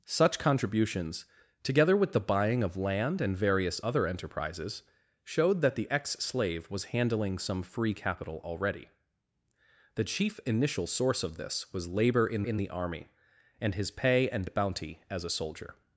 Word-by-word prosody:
Such 165 +1 +4
contributions, 110 - +1 0.4
together 150 +7 +6
with 195 -2 +3
the 120 - +3
buying 105 +4 +2
of 95 -2 -3
land 100 - 0
and 95 -1 0
various 95 -3 +2
other - - +2
enterprises, - - -5 0.4
showed 175 +3 +2
that 135 -3 +4
the - - -4
ex - - 0
slave 85 -1 -2
was 100 -2 -5
handling 110 -6 0
some 95 -1 -3
free 105 +4 -2
capital 90 -5 -5
already. 85 -1 -3 1.1
The 110 - +1
chief 205 - -1
initial 120 -5 +1
source 130 +5 +1
of 80 -3 -5
this - - -5
was 90 -2 -5
labor 115 +5 +4
in 110 -3 -2
in 110 +1 -1
the 100 -2 -2
army, 90 -3 -6 0.5
and 100 -3 -1
his 100 -4 -2
pay 130 0 +4
and 90 -4 -4
bounty 95 -6 -2
as 90 -3 -5
a - - -5
soldier. 80 -2 -4
105 Hz, 160 wpm, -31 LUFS, 95-125 Hz, 1.1 s, together